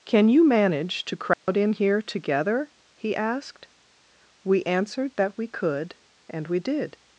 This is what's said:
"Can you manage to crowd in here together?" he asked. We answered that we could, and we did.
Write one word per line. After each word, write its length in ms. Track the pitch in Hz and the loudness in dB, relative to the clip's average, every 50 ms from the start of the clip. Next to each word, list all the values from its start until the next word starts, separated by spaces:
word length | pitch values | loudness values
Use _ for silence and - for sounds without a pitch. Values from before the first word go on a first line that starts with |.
| _ | _
"Can 240 | - - 208 208 220 | 4 4 6 6 6
you 180 | 240 311 339 | 6 6 6
manage 580 | 302 240 214 202 190 165 139 160 185 - - - | 6 6 4 4 2 0 0 -4 -6 -8 -8 -8
to 100 | - - | -8 -10
crowd 420 | - - - 175 _ _ - 180 | -8 0 0 0 _ _ -2 0
in 160 | 202 202 214 208 | 2 0 0 0
here 280 | - 202 196 202 214 | 0 0 0 0 0
together?" 720 | 214 - - 208 - - 143 139 151 196 220 262 302 - _ _ _ _ _ | -2 -6 -8 -6 -4 -2 -2 0 0 0 -2 -2 -4 -8 _ _ _ _ _
he 200 | _ - 220 - | _ -6 -4 -4
asked. 520 | - 214 220 240 277 277 - - - - _ _ _ _ _ _ _ _ _ _ _ _ _ _ _ _ | -2 -2 -4 -4 -6 -8 -14 -20 -20 -20 _ _ _ _ _ _ _ _ _ _ _ _ _ _ _ _
We 200 | 190 196 190 - | 0 0 0 2
answered 480 | 175 180 185 202 214 - 269 262 277 _ | 0 0 0 -2 -2 -4 -6 -6 -4 _
that 220 | - 190 202 - | -2 -2 -2 -2
we 100 | - 226 | -8 -8
could, 480 | 233 - - 202 165 143 139 160 180 - _ _ _ _ _ _ - | -8 -6 -4 -2 -2 -2 -2 -6 -8 -12 _ _ _ _ _ _ -10
and 180 | - 160 156 | -8 -8 -4
we 120 | 156 175 180 | -4 -4 -4
did. 380 | 175 254 285 302 196 - - _ _ _ _ | -2 -2 -4 -4 -4 -6 -10 _ _ _ _